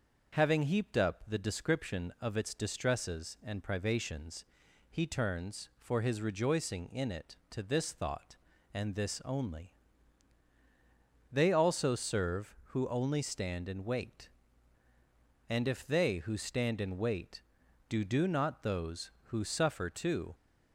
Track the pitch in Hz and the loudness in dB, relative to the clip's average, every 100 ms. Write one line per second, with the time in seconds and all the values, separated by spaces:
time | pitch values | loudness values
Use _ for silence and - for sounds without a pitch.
0 | _ _ _ - 151 156 143 202 202 117 | _ _ _ 4 6 6 4 2 2 4
1 | 90 - - 104 101 - - 160 - 95 | 4 2 -4 -2 0 -2 0 0 0 -4
2 | 87 - 120 104 104 - 104 - 127 123 | -4 -4 -2 -2 -2 -4 -4 0 0 2
3 | - 82 80 - - 104 - 95 104 117 | -2 -6 -8 -12 -8 -6 -2 0 2 0
4 | - 78 80 - - _ - _ _ - | -2 -8 -10 -14 -18 _ -20 _ _ -4
5 | 165 - 107 87 92 - - _ - 120 | -2 0 0 0 -4 -8 -14 _ -2 0
6 | 120 110 110 98 123 160 - 92 87 120 | 2 0 -2 0 2 2 0 -6 -6 -4
7 | 135 85 - - _ - 101 151 - - | -4 -4 -10 -20 _ -8 0 0 0 -4
8 | 78 71 - - _ _ _ 101 104 98 | -4 -4 -10 -20 _ _ _ -4 -2 -2
9 | 101 - - 135 117 80 87 _ _ _ | -2 -4 -4 -2 -2 -6 -12 _ _ _
10 | _ _ _ _ _ _ _ _ _ _ | _ _ _ _ _ _ _ _ _ _
11 | _ _ _ 123 170 160 170 170 143 120 | _ _ _ 4 6 6 4 4 2 2
12 | - 110 87 90 101 - - 131 127 123 | 0 2 2 0 -6 -16 -6 -2 0 0
13 | 127 147 135 - 92 87 87 95 98 123 | 0 0 -2 -4 -2 -2 -4 -6 -2 -4
14 | - - - - _ _ _ _ _ _ | -4 -14 -20 -20 _ _ _ _ _ _
15 | _ _ _ _ _ 117 123 127 - 156 | _ _ _ _ _ 0 0 -2 0 2
16 | 170 90 110 107 - 127 120 107 98 92 | 4 2 -2 -4 -2 0 0 0 -2 0
17 | 117 95 - - _ _ _ _ _ 110 | 0 0 -6 -16 _ _ _ _ _ -2
18 | 98 127 185 151 151 131 110 92 82 85 | 2 2 2 2 0 0 0 0 -2 -6
19 | - - - 113 104 - 160 - 87 - | -12 -16 -4 -2 -2 2 0 2 -6 -2
20 | 175 127 85 - _ _ _ | -2 -2 -4 -12 _ _ _